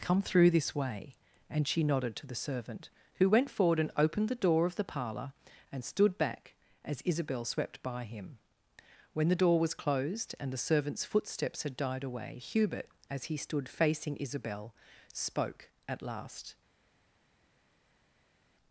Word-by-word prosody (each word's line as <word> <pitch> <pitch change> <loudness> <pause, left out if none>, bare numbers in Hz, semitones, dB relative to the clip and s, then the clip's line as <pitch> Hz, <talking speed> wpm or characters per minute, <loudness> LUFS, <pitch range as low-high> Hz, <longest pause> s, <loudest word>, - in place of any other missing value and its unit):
Come 185 +2 +3
through 175 -2 +8
this 165 -4 +2
way"; 130 -3 -4 0.3
and 150 -2 0
she 165 0 +2
nodded 130 -6 +1
to 145 - -9
the 130 - -8
servant, 125 -1 -5 0.3
who 190 +1 +7
went 240 +7 +5
forward 170 -5 +4
and 155 - +1
opened 160 +9 +3
the 250 -1 -3
door 165 -3 +5
of 175 0 -2
the 205 - 0
parlour 130 - -6 0.4
and 130 -3 -6
stood 200 +4 +3
back, - - -2 0.3
as - - -5
Isabel 150 -9 -1
swept - - -3
by 125 -1 -5
him. 105 -3 -11 0.7
When 155 0 +2
the 180 - +5
door 175 -2 +5
was 165 0 +1
closed, 145 +9 -1
and 135 -2 -4
the 130 - -5
servant's 145 +1 +1
footsteps 210 - -1
had 140 -4 -5
died 130 -1 -2
away, 125 -2 -7
Hubert, 215 - 0 0.2
as 140 -1 -4
he 155 -2 -3
stood 145 -2 -3
facing 155 -2 +1
Isabel, 115 -6 -6 0.4
spoke - - -3 0.2
at - - -5
last. - - -9
150 Hz, 155 wpm, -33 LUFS, 130-175 Hz, 0.7 s, through